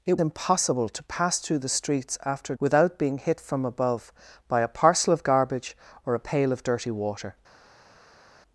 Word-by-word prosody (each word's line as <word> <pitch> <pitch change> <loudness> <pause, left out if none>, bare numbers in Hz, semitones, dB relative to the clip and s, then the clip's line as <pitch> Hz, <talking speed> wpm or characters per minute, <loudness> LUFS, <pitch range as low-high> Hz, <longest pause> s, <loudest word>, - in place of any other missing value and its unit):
It 180 0 +3
impossible 155 - +1
to 160 - -10
pass 175 +3 0
through 155 -3 -2
the 130 0 -6
streets 135 -1 -1
after 140 +1 -4
without 150 +6 +4
being 140 -2 -1
hit 160 +4 -2
from 140 -3 -4
above 125 -1 -2 0.4
by 120 -2 +2
a 115 - +1
parcel 165 +4 +5
of 165 - -4
garbage 130 -2 +1 0.3
or 125 - -1
a 115 - -1
pail 135 0 0
of 125 - -4
dirty 120 -1 -2
water. 105 -2 -6
135 Hz, 170 wpm, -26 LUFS, 125-160 Hz, 0.4 s, parcel